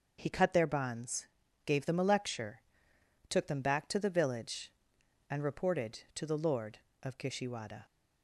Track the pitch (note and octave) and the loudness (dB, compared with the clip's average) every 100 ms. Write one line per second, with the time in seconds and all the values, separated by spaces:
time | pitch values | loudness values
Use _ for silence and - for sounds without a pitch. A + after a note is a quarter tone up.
0 | _ - D#3+ - F#3 F3 D#3+ C#3+ C3 A#2 | _ -8 -6 4 6 6 4 2 -2 -6
1 | B2 - - _ _ _ - C#3+ D#3 E3+ | -6 -8 -10 _ _ _ 0 0 2 2
2 | F#3+ G3+ G3+ - G#2+ A2 _ _ _ _ | 4 4 2 -6 -8 -10 _ _ _ _
3 | _ _ _ F#3 - C#3+ C3+ C#3+ - G#3 | _ _ _ 0 0 -2 0 0 0 -2
4 | G3+ F3 C#3 A#2+ A2 - - _ _ _ | 2 2 2 -2 -8 -10 -12 _ _ _
5 | _ _ _ C#3+ D3 - F#3 E3 A2 - | _ _ _ -2 -2 0 0 0 -4 -8
6 | - - D3+ D3+ D#3+ B2+ G#2+ - _ _ | -14 -10 -2 0 2 0 -2 -12 _ _
7 | C3+ - C3+ - B2+ A#2+ G#2+ A2+ - _ | -10 -6 -6 -4 -6 -6 -8 -12 -16 _
8 | _ _ | _ _